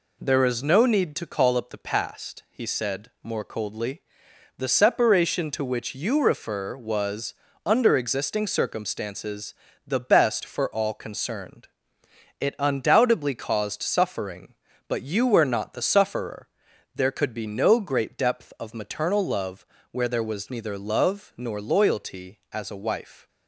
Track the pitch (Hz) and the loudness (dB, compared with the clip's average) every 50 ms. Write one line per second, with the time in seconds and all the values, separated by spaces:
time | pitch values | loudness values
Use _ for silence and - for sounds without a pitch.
0 | _ _ _ _ 120 131 135 131 131 127 123 113 131 147 165 208 247 247 226 202 | _ _ _ _ -2 2 2 4 4 2 0 -2 0 2 4 4 4 4 2 0
1 | 185 156 147 - 170 - - - 135 123 123 123 117 _ - - _ - - 117 | 0 -2 -6 -10 -12 -8 0 2 2 4 2 0 -2 _ -16 -14 _ -2 -2 -2
2 | 90 - - - - - - - _ _ _ - 117 107 - - 110 101 98 98 | -2 -2 -8 -14 -14 -14 -16 -18 _ _ _ -10 -8 -6 -6 -4 -4 -4 -4 -6
3 | 110 - _ _ - 117 113 110 104 _ - 120 107 104 107 110 117 127 143 - | -10 -16 _ _ -8 -6 -6 -6 -6 _ -4 -4 -4 -4 -4 -4 -4 -6 -6 -10
4 | _ _ _ _ _ - - - - _ _ - 127 127 - - 202 233 - - | _ _ _ _ _ -20 -20 -20 -20 _ _ -6 -4 -2 2 4 4 4 4 4
5 | 240 233 208 180 170 - - - 160 151 - - 143 127 127 120 - - - 131 | 4 6 6 4 4 2 0 -2 -4 -4 -4 -4 -2 -2 -2 -2 -4 -6 -10 -6
6 | 147 208 269 302 285 214 143 - - - 107 101 95 98 123 139 117 110 107 104 | -2 0 0 2 2 2 0 0 -4 -6 -4 -4 -4 -6 -8 -8 -4 -2 -2 0
7 | 101 101 104 110 113 - - _ _ _ _ _ _ 165 220 254 247 208 156 131 | 0 -2 -4 -6 -8 -12 -14 _ _ _ _ _ _ 0 0 4 4 4 4 4
8 | 123 120 - 135 143 - - 214 214 - - - 135 117 - 110 104 - - - | 0 -2 -4 -4 -4 -2 -4 -4 -4 -2 0 0 0 0 -2 -8 -6 -6 -6 -6
9 | 110 104 101 - - 107 104 104 104 - - _ _ - _ _ _ 127 135 127 | -6 -6 -8 -6 -6 -6 -6 -6 -10 -14 -16 _ _ -20 _ _ _ -4 -4 -2
10 | 123 _ 202 170 127 110 - - - - - - 139 - - 110 110 107 110 _ | 4 _ 6 8 8 6 2 -4 -10 -6 -4 -2 -2 -2 -2 -2 -2 -2 -4 _
11 | - 110 104 - - - 113 101 92 - - - - _ _ _ _ _ _ _ | -10 -10 -8 -6 -6 -6 -6 -6 -8 -12 -14 -20 -20 _ _ _ _ _ _ _
12 | _ _ _ - _ _ _ _ 139 143 - - 139 143 139 135 127 151 151 202 | _ _ _ -20 _ _ _ _ -4 -4 -2 0 0 0 0 0 2 4 6 6
13 | 247 226 233 165 143 143 131 - - - 117 107 104 104 - - - - - 175 | 6 6 2 0 0 -4 -4 -4 -2 0 0 0 0 -2 -4 -6 -6 -2 2 0
14 | 175 - - - 107 98 87 90 - - _ _ _ _ _ _ _ _ 127 107 | 0 0 0 -6 -6 -6 -8 -10 -14 -20 _ _ _ _ _ _ _ _ -4 -4
15 | 113 135 165 214 254 254 220 175 147 135 123 110 101 - - 123 - - - 202 | -4 -2 0 2 4 6 6 6 6 4 2 -2 -2 -4 -8 -6 -4 4 4 4
16 | 196 - - 113 95 87 - - - _ _ _ _ _ _ _ _ _ _ 131 | 4 4 0 -6 -4 -4 -8 -12 -16 _ _ _ _ _ _ _ _ _ _ 0
17 | 131 131 - - 151 131 113 117 110 104 104 113 139 185 220 240 196 165 135 120 | 0 0 2 0 -2 -2 -2 -6 -6 -4 -2 2 4 4 4 4 2 0 0 0
18 | 113 - - - 135 123 127 _ - - - _ 117 110 - 113 104 _ - - | 0 -2 -4 -2 -2 -2 -2 _ -10 -20 -12 _ -10 -10 -8 -10 -10 _ -6 -4
19 | 151 175 202 208 196 147 117 101 95 95 95 - _ _ _ _ _ _ - 123 | -2 0 0 0 0 0 -2 -2 -2 -4 -8 -12 _ _ _ _ _ _ -4 -2
20 | 123 120 120 117 113 110 110 101 - - 127 117 101 110 101 98 101 104 107 120 | -2 0 0 -2 -2 -2 -4 -6 -6 -8 -8 -6 -4 -6 -6 -6 -4 -2 2 2
21 | 143 180 202 202 - - _ - 123 120 104 104 104 110 151 196 208 185 123 104 | 2 2 0 -4 -12 -20 _ -8 -6 -4 -4 -6 -2 0 2 4 4 2 2 0
22 | - - - 92 92 92 104 _ _ _ - 107 101 - 107 98 101 110 101 90 | -4 -10 -12 -10 -12 -12 -16 _ _ _ -8 -8 -6 -6 -10 -6 -4 -4 -4 -4
23 | - - - - - _ _ _ _ | -6 -14 -20 -20 -20 _ _ _ _